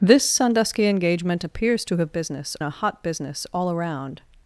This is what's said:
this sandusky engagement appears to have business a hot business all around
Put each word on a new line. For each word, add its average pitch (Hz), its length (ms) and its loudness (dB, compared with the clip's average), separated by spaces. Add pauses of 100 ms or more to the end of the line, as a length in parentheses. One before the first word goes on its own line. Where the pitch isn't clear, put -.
this 240 240 8
sandusky 226 600 2
engagement 175 560 0
appears 226 420 -2
to 180 120 -2
have 165 140 0
business 151 500 -6
a 147 80 -4
hot - 320 -4
business 151 540 -8
all 180 160 0
around 151 500 -6 (240)